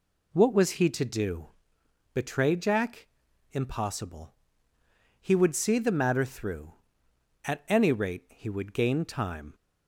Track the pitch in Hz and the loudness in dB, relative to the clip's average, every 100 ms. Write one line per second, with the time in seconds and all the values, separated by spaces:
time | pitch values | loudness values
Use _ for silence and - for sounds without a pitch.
0 | _ _ _ 160 247 208 180 - 175 127 | _ _ _ 4 4 6 2 2 0 2
1 | 127 110 101 82 78 _ _ _ _ _ | -4 -2 -2 -4 -12 _ _ _ _ _
2 | _ 131 127 - 135 175 208 214 233 - | _ -6 -4 0 0 0 0 0 -2 -8
3 | _ _ _ _ _ 139 127 - 104 - | _ _ _ _ _ -8 -6 -4 -6 -6
4 | 92 80 80 _ _ _ _ _ _ _ | -12 -12 -18 _ _ _ _ _ _ _
5 | _ _ - 190 180 143 - 226 226 165 | _ _ 0 4 4 2 0 0 0 2
6 | 127 127 131 - 107 78 78 - _ _ | 2 2 -2 -6 -8 -8 -12 -20 _ _
7 | _ _ _ _ - 147 - 220 196 113 | _ _ _ _ -8 -8 0 2 4 2
8 | 98 90 _ _ 113 98 98 - 120 143 | -2 -4 _ _ -6 -6 -4 0 0 0
9 | 160 - 98 80 73 - _ _ | -4 -4 -4 -6 -12 -20 _ _